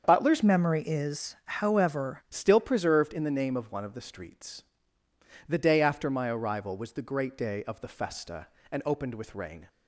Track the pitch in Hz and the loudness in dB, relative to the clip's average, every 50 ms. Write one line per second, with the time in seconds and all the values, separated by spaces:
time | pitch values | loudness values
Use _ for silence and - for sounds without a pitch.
0 | - - 170 - - 285 320 - 220 202 190 180 170 170 160 156 - - 160 147 | 6 6 4 6 6 2 2 4 4 4 4 4 2 0 0 -2 -2 -2 -4 -2
1 | 143 147 147 - - - - _ _ - - - 208 208 214 208 185 165 143 143 | -2 -4 -6 -8 -12 -14 -16 _ _ -10 -6 -4 -2 0 2 2 2 2 0 -4
2 | 135 131 147 - _ _ - - - - 196 226 220 - 262 214 175 170 156 151 | -6 -6 -8 -12 _ _ -14 0 4 6 6 6 6 2 -2 2 4 4 4 4
3 | 151 151 - 165 156 151 143 135 135 135 127 123 113 107 104 98 104 101 - 123 | 4 2 -2 -4 -2 -2 0 0 0 0 -2 -4 -6 -6 -8 -8 -8 -6 -10 -12
4 | - - - - 90 85 - _ - - - - _ _ _ _ _ _ _ _ | -14 -14 -16 -16 -16 -16 -16 _ -18 -18 -18 -18 _ _ _ _ _ _ _ _
5 | _ _ _ _ _ _ - - - - 143 131 135 160 156 156 151 147 139 - | _ _ _ _ _ _ -20 -20 -6 -4 -4 2 4 6 6 6 6 4 2 0
6 | - 143 135 127 127 120 117 113 113 107 104 104 98 101 95 95 117 113 _ 147 | -4 -2 -2 -2 -2 -2 -2 -2 -2 -4 -4 -4 -4 -6 -6 -8 -8 -8 _ -10
7 | 120 - 139 139 135 131 - - 123 110 101 104 - - 110 - - 113 - - | -8 -4 -2 -2 -2 -4 -4 -6 -4 -4 -4 -4 -6 -8 -10 -10 -12 -16 -8 -8
8 | 104 - - - - - 85 80 - _ _ _ _ _ - 143 - 147 147 143 | -8 -8 -8 -12 -12 -12 -12 -12 -14 _ _ _ _ _ -8 -6 -4 -4 -4 -4
9 | 143 123 113 110 110 - - 98 92 78 82 82 82 _ _ _ _ | -4 -8 -8 -8 -12 -10 -10 -10 -10 -10 -12 -16 -20 _ _ _ _